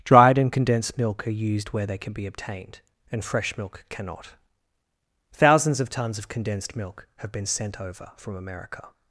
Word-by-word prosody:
Dried 125 +1 +10
and 135 -2 +3
condensed 120 -3 0
milk 115 -3 -3
are - - -2
used 105 -2 -3
where 105 -3 -4
they 100 -1 -6
can 105 - -10
be 105 -1 -8
obtained 95 0 -12 0.3
and - - -5
fresh - - -3
milk - - -11
cannot. - - -12 1.0
Thousands 150 -1 +6
of 130 -4 -2
tons 115 -4 -5
of 105 -1 -10
condensed 105 -4 -6
milk 100 -4 -11
have 110 - -12
been 100 -1 -8
sent 105 +1 -3
over 95 0 -12
from 105 -4 -12
America. 95 -1 -13
110 Hz, 180 wpm, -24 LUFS, 100-120 Hz, 1.0 s, Dried